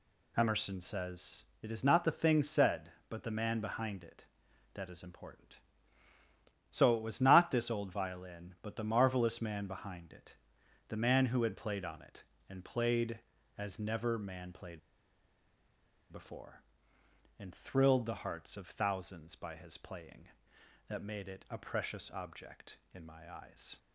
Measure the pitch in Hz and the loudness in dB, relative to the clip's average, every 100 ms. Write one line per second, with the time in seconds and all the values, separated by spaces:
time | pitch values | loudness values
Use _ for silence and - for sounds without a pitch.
0 | _ _ _ - 117 107 - 95 - 101 | _ _ _ 2 2 2 -2 -4 -4 -4
1 | 90 90 - - - _ 107 110 135 170 | -4 -6 -6 -8 -12 _ -6 2 6 6
2 | - - 160 156 - - 123 85 - - | 4 2 4 4 4 6 6 4 -8 -20
3 | _ 107 117 110 113 113 104 - 110 98 | _ -6 -4 0 0 0 -2 -4 -4 -6
4 | 82 - - _ _ _ _ - 92 90 | -10 -18 -20 _ _ _ _ -8 -8 -8
5 | 90 - 85 - - - _ _ _ _ | -12 -12 -14 -14 -20 -20 _ _ _ _
6 | - - _ _ _ _ _ - 131 117 | -20 -20 _ _ _ _ _ 4 4 4
7 | 110 - 131 156 170 127 - 107 98 98 | -2 4 8 8 8 0 0 -2 -2 -2
8 | 92 90 90 85 87 92 - - 107 113 | -2 -4 -10 -10 -12 -10 -8 -4 2 6
9 | 131 127 117 - 113 104 98 95 101 90 | 6 6 2 2 -2 -2 -4 -6 -8 -10
10 | 82 - - - _ _ _ _ - 110 | -12 -18 -18 -20 _ _ _ _ -6 0
11 | 120 131 127 123 113 101 107 101 87 78 | 6 6 6 4 2 0 -4 -4 -4 -8
12 | - - - _ - 95 90 120 120 120 | -14 -18 -20 _ -12 -12 -4 0 2 4
13 | 117 113 _ _ _ - 104 - 107 110 | 0 -4 _ _ _ -8 -6 -4 -2 0
14 | 117 113 98 92 90 87 90 82 _ _ | 0 -2 -4 -6 -8 -10 -12 -12 _ _
15 | _ _ _ _ _ _ _ _ _ _ | _ _ _ _ _ _ _ _ _ _
16 | _ - - 78 - - _ _ _ _ | _ -14 -10 -12 -12 -18 _ _ _ _
17 | _ _ _ - 98 - - 135 135 131 | _ _ _ -12 -12 -12 0 6 8 6
18 | 113 107 98 85 - - 90 - 104 95 | 2 -4 -6 -6 -8 -10 -10 0 2 2
19 | 90 90 80 - 85 78 85 - - 92 | -4 -10 -12 -10 -10 -10 -12 -14 -10 -12
20 | 80 - - - _ - - - _ 104 | -12 -18 -20 -20 _ -20 -20 -20 _ -6
21 | 101 104 95 95 - 113 - 110 - 101 | -4 -6 -6 -10 -10 -10 -2 -2 -2 -6
22 | - 95 90 - - - - - _ 92 | -6 -6 -8 -10 -16 -16 -16 -18 _ -16
23 | 80 80 82 85 - - - - _ | -14 -14 -14 -14 -14 -12 -12 -12 _